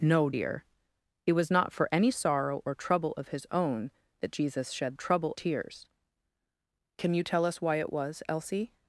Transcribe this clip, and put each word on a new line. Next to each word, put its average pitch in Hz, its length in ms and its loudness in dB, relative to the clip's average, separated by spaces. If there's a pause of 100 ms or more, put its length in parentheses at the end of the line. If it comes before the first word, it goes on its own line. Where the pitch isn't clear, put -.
"No, 156 300 4
dear; 117 340 -4 (640)
it 175 80 6
was 165 180 2
not 180 220 4
for - 180 2
any 190 180 4
sorrow 139 560 0
or 139 80 -2
trouble 160 440 0
of 139 100 -8
His - 240 -8
own 131 400 0 (300)
that - 100 -4
Jesus 139 400 -2
shed 131 240 -4
trouble 160 400 0
tears. - 560 -6 (1080)
Can 175 160 0
you 170 120 0
tell 170 200 2
us 175 160 -4
why 160 200 2
it - 100 -4
was, 147 380 -4
Elsie?" 196 440 -4 (160)